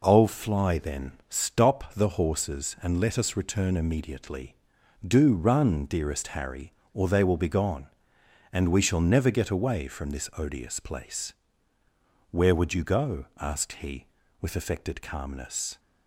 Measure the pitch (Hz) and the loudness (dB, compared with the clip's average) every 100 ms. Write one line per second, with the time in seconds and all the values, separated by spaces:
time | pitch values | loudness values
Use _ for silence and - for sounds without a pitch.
0 | 95 107 107 - 110 101 95 82 76 69 | 8 8 6 0 -4 0 0 0 -4 -8
1 | 67 - _ - - - 120 - - - | -10 -12 _ -8 -4 4 4 4 -8 0
2 | 104 - 80 78 - 71 69 - 87 87 | 0 2 0 0 -6 -6 -8 -6 -2 0
3 | 110 123 - 104 - - 95 90 80 80 | 0 -2 -2 -4 -4 -2 0 0 0 -2
4 | 76 65 - 67 64 _ _ _ _ _ | -6 -14 -10 -12 -12 _ _ _ _ _
5 | 95 120 151 98 95 135 135 78 69 87 | 2 6 6 4 2 4 4 2 -2 -2
6 | 73 71 - - 65 65 80 _ _ - | -2 -4 -8 -8 -8 -10 -14 _ _ -4
7 | 92 98 92 85 87 98 101 71 67 _ | 0 4 4 2 2 0 0 -4 -10 _
8 | _ _ _ _ _ 90 90 95 98 85 | _ _ _ _ _ 0 4 4 2 2
9 | 85 123 127 117 101 95 127 104 67 - | 4 4 4 0 -2 -2 -2 -4 -6 -8
10 | 73 71 - - 76 69 60 - - 64 | -8 -8 -10 -8 -8 -8 -10 -12 -10 -12
11 | 58 - - _ _ _ _ _ _ _ | -10 -10 -12 _ _ _ _ _ _ _
12 | _ _ _ 85 90 85 85 87 80 110 | _ _ _ 4 4 6 2 -2 0 0
13 | 143 80 64 _ 76 73 - - 73 67 | 0 -6 -10 _ -6 -6 -8 -8 -10 -10
14 | _ _ _ _ 87 - - 85 - - | _ _ _ _ -6 -6 -4 -6 -6 -10
15 | - 76 69 67 62 - - - _ _ | -10 -8 -8 -10 -10 -8 -10 -12 _ _